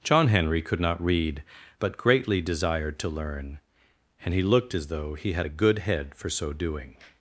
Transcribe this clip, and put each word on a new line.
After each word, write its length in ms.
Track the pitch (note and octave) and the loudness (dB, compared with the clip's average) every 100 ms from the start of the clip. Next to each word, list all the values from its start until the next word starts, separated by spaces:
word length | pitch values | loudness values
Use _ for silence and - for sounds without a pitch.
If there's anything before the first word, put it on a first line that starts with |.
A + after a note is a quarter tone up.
John 260 | - D#3 D3 | 4 4 6
Henry 320 | G#2 D#2 E2 | 4 4 0
could 180 | - F2+ | -2 0
not 240 | F2 E2+ | 0 0
read, 400 | F2 F2 D#2+ C#2+ - - - _ | 0 2 0 -4 -14 -20 -20 _
but 200 | G2+ - | -6 0
greatly 440 | A#2+ C3 B2+ F#2+ | 2 4 2 0
desired 560 | E2+ D#2+ E2+ E2 D2+ D2 | 0 -2 0 0 -4 -4
to 100 | F2+ | -6
learn, 500 | D#2 D2+ C#2+ C#2 D2 _ _ _ _ _ _ | -4 -6 -6 -10 -12 _ _ _ _ _ _
and 100 | - | -2
he 80 | F#2 | 0
looked 320 | F#2 B2 B2 | 4 4 2
as 140 | F2+ D2 | -6 -4
though 260 | D#2 D2+ | -6 -6
he 200 | D2+ G#2 | -6 -4
had 140 | E2 | -4
a 40 | D#2+ | -4
good 300 | D2+ G#2+ G#2 | 2 2 2
head 360 | F#2 E2 C#2 | 0 -2 -4
for 140 | - E2+ | -10 -8
so 240 | - D#2 | -4 -6
doing. 440 | D2 E2+ D2+ C2 - - _ | -4 -6 -6 -10 -20 -20 _